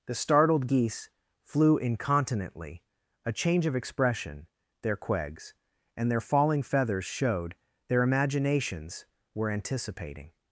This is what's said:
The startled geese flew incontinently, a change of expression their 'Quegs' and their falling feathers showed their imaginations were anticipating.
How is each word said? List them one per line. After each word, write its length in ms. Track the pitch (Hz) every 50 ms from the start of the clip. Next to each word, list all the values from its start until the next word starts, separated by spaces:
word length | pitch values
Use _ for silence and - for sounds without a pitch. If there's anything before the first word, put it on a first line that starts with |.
| _
The 80 | - 120
startled 520 | - - - 151 147 156 156 165 147 127
geese 440 | 120 135 131 117 113 - - - - _ _ _ _ _ _ _
flew 340 | _ - 143 156 156 156
incontinently, 1040 | - - 120 117 - - - 143 143 139 - 127 104 95 - _ - 82 73 80 - _ _ _ _ _ _ _ _ _
a 60 | 117
change 340 | 110 - - 170 175 180 160
of 100 | 160 131
expression 720 | 127 - - - - 131 123 117 - - 82 73 73 78 _ _ _ _ _ _ _
their 140 | - 110 104
'Quegs' 580 | - - - 107 87 76 73 78 - - - _ _ _ _ _ _ _ _ _
and 160 | - 117 120
their 80 | 120 117
falling 420 | - - 147 143 147 156 156 143
feathers 440 | 131 - - 139 131 113 101 92 87
showed 500 | - - - 143 123 104 90 85 85 - _ _ _ _ _ _
their 160 | _ 127 123 123
imaginations 1000 | 127 135 135 143 139 139 143 139 139 147 143 - - 95 80 78 82 - - - _ _ _ _ _ _
were 160 | 107 110 110
anticipating. 840 | 104 104 - - 139 127 - - 95 - 85 73 69 67 71 78 _ _ _ _